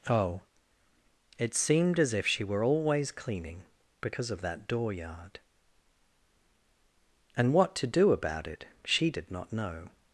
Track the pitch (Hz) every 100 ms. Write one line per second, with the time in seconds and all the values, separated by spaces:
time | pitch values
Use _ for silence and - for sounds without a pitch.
0 | - 117 92 92 _ _ _ _ _ _
1 | _ _ _ - 117 - - 156 175 170
2 | 139 107 - - 101 101 117 151 151 147
3 | 139 - - 95 82 87 - _ _ _
4 | 110 - 120 95 90 82 - 117 117 92
5 | 82 85 90 - _ _ _ _ _ _
6 | _ _ _ _ _ _ _ _ _ _
7 | _ _ _ - 123 160 185 - 127 165
8 | 196 120 80 80 80 78 - - - -
9 | 165 113 80 90 - 110 101 82 87 _
10 | _